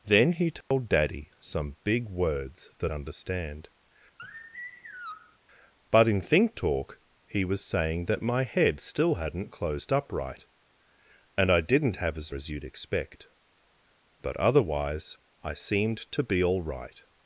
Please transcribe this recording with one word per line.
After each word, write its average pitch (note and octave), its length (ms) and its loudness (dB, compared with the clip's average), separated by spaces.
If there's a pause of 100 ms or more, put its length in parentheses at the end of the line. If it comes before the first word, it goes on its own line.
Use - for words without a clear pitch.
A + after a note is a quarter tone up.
Then A2 280 6
he E3+ 180 0
told C3 380 -2
daddy D2+ 500 2
some D2 440 -6
big A#2 260 0
words D2+ 720 -2
that E2+ 120 -2
understand, D2+ 800 -8 (2250)
but A2+ 180 6
in G2+ 120 2
think G3+ 340 2
talk C#2 440 -2 (260)
he G2 200 -2
was F#2+ 180 -2
saying E2+ 440 -2
that G#2 140 0
my A#2+ 220 0
head B2+ 380 2
still D#3+ 340 0
hadn't E2+ 360 -4
closed D2+ 420 -4
up C#3 200 -2
right C2 320 -6 (920)
and F#2 160 2
I F2 100 6
didn't B2 360 2
have E2 220 -2
as D2+ 160 -8
as C#2 160 -8
you'd C#2+ 140 -6
expect - 640 -6 (920)
but - 160 -6
otherwise D2+ 800 2 (260)
I D#2+ 120 -4
seemed G#2+ 420 0 (140)
to D3 100 -2
be F#2 220 2
all F2+ 180 2
right. C2 400 -8 (240)